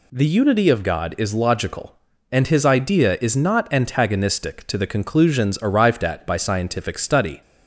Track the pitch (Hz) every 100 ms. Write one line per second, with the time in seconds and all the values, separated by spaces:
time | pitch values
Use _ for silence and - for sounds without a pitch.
0 | _ 127 151 185 285 214 190 113 95 82
1 | 82 - 107 110 117 117 95 - - _
2 | _ _ _ 131 131 156 143 131 135 196
3 | 110 90 117 131 165 226 - 135 120 -
4 | 113 98 98 - 78 - - 101 98 104
5 | 98 156 165 135 101 95 107 104 117 117
6 | 85 78 - 87 - 95 90 - 90 -
7 | - 143 95 71 _ _